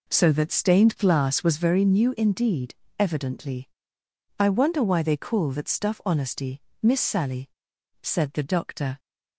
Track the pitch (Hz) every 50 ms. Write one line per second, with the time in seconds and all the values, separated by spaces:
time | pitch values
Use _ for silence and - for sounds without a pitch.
0 | _ _ - - 185 160 143 147 151 - - - - - 180 190 214 226 - -
1 | 208 185 165 147 135 135 135 - - 170 151 156 175 170 175 190 202 196 190 202
2 | 226 254 247 - 220 208 196 - 240 233 185 135 127 127 - _ - _ _ -
3 | 208 175 165 139 - 131 123 - - 143 131 127 131 _ _ _ _ _ _ _
4 | _ _ _ _ _ _ _ - 202 202 190 214 269 320 349 320 240 190 185 170
5 | 156 156 151 - - - 233 214 165 139 131 147 147 - - - - 208 220 -
6 | - 196 165 147 135 127 - - 139 131 131 - _ _ _ _ - 220 262 262
7 | - - - 190 147 131 127 127 131 _ _ _ _ _ _ _ _ _ _ _
8 | - - - 185 151 139 - 156 139 - 185 175 - - - - 147 135 131 _
9 | _ _ _ _ _ _ _